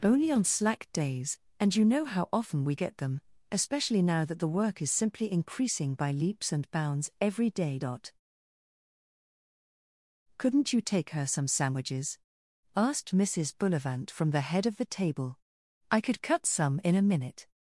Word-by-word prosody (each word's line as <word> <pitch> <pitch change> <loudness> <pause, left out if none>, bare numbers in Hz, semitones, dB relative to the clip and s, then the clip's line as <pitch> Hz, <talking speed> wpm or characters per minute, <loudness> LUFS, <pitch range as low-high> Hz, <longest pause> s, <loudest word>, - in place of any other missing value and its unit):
"Only 275 +10 +5
on 225 -9 +4
slack 215 +5 +2
days, 135 -3 -2 0.2
and 205 -2 +3
you 220 -1 +6
know 275 +8 +4
how 185 - -2
often 200 -11 0
we 145 0 0
get 180 +6 -4
them, 135 0 -4 0.3
especially 225 +1 +1
now 165 -2 +3
that 165 +1 -7
the 170 - 0
work 195 +3 0
is 140 -4 +1
simply 220 0 +1
increasing 170 - -1
by 145 +1 -1
leaps 175 +6 -1
and 145 -3 -3
bounds 150 -1 -2
every 210 +3 +1
day." 150 -9 -3 2.6
"Couldn't 265 +1 +2
you 235 - +4
take 185 -9 -1
her 145 -4 -3
some 135 0 0
sandwiches?" 135 0 0 0.6
asked 235 0 +1
Missus 185 -6 +2
Bullivant 140 -10 -2
from 160 -2 -1
the 145 -3 0
head 190 +7 +1
of 220 -3 -1
the 250 - -2
table. 140 - -3 0.5
"I 220 - +6
could 245 +2 -2
cut 335 +2 +1
some 145 -4 +2
in 175 +1 +5
a 195 - +4
minute." 165 -11 0
175 Hz, 165 wpm, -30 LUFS, 145-215 Hz, 2.6 s, you